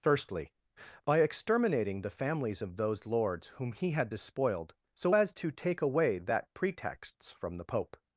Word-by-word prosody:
Firstly, 145 -3 +2 0.5
by 145 +2 +6
exterminating 160 - +3
the 105 - -4
families 135 -4 -2
of 95 -5 -6
those 105 0 -1
lords 110 -7 0
whom 125 -3 -6
he 180 +8 -2
had 150 -7 +1
despoiled, 110 -5 -2 0.2
so 180 +4 +4
as 210 -1 +6
to 170 -3 -3
take 175 +4 -2
away 140 - +3
that 90 - -1
pretexts 185 -1 -4
from 90 - -7
the 85 0 -9
Pope. - - -3
135 Hz, 160 wpm, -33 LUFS, 105-165 Hz, 0.5 s, by